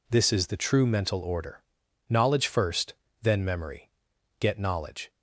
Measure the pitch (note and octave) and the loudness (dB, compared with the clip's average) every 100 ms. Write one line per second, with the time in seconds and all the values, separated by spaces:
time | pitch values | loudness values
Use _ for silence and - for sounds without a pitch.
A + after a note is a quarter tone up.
0 | _ A#2+ - G2+ F2+ G2+ - C3+ B2+ G#2+ | _ 2 2 0 -2 -4 0 2 4 2
1 | G2 F#2+ F2 F2 D#2 - _ _ _ _ | 0 -4 -4 -6 -6 -16 _ _ _ _
2 | _ A2+ B2 C#3+ - - F2+ - - - | _ 2 4 2 0 0 0 -2 -6 -12
3 | _ _ A2 G#2 F#2+ F2+ D#2+ C2+ - _ | _ _ 2 2 0 -2 -6 -12 -18 _
4 | _ _ _ _ G#2 G#2 G2 F2 C#2+ - | _ _ _ _ -2 0 -2 -2 -6 -12
5 | - _ | -16 _